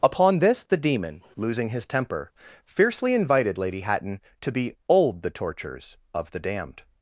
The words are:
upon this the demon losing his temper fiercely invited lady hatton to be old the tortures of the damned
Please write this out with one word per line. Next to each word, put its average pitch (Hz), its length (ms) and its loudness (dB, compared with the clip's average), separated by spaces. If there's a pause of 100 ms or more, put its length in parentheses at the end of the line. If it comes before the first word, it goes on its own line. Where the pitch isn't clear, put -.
upon 185 360 4
this 208 240 4
the 170 180 0
demon 95 420 -2 (120)
losing 113 360 -2
his 117 140 -6
temper 95 460 -4 (340)
fiercely 240 480 0
invited 139 440 2
lady 95 240 -4
hatton 98 400 -4 (200)
to 131 100 -4
be 123 260 -6 (100)
old 131 360 4
the 87 80 -4
tortures 76 680 -10 (160)
of 82 160 -6
the 90 100 -10
damned 90 440 -8 (180)